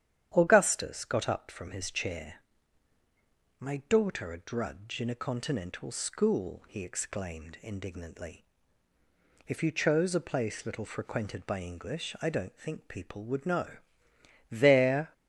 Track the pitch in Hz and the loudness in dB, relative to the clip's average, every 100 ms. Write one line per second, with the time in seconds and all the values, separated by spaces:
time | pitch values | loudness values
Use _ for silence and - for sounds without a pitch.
0 | _ _ _ - 170 214 - - - - | _ _ _ 4 10 8 8 -2 -6 -8
1 | - 117 - 101 - - 90 95 92 - | -2 -2 0 -4 -6 -14 -10 -8 -6 -4
2 | 101 85 78 - _ _ _ _ _ _ | -4 -6 -10 -16 _ _ _ _ _ _
3 | _ _ _ _ _ _ 131 143 - 220 | _ _ _ _ _ _ -6 -6 2 4
4 | 202 - 90 85 - 117 98 78 107 - | 4 -4 -8 -8 -6 -4 -4 -6 -12 -4
5 | 117 123 - 123 - 127 90 - 139 - | -4 -2 -4 -4 -2 -4 -4 -10 -10 -6
6 | - - 214 156 90 80 - 104 87 - | -8 2 2 2 -2 -10 -10 -8 -6 -6
7 | - 104 92 80 80 80 113 101 98 87 | -6 -6 -6 -8 -12 -14 -10 -8 -8 -8
8 | 85 - 85 76 _ _ _ _ _ _ | -12 -10 -12 -14 _ _ _ _ _ _
9 | _ _ _ _ - 135 160 - 170 151 | _ _ _ _ -8 -2 0 2 4 4
10 | 180 175 - 139 110 - 113 107 107 - | 4 0 0 -2 -2 -4 -8 -6 -6 -6
11 | - 123 107 98 90 98 87 87 - 160 | -4 -4 -4 -8 -6 -6 -6 -8 -6 -6
12 | - - 160 147 95 - - 160 _ 101 | -8 -4 -2 -2 -4 -10 -10 -10 _ -12
13 | 87 101 110 135 180 175 - - _ _ | -10 -12 -4 -4 0 -2 -2 -10 _ _
14 | _ _ - - _ 113 143 131 127 135 | _ _ -20 -20 _ 6 8 10 8 4
15 | 160 _ | -2 _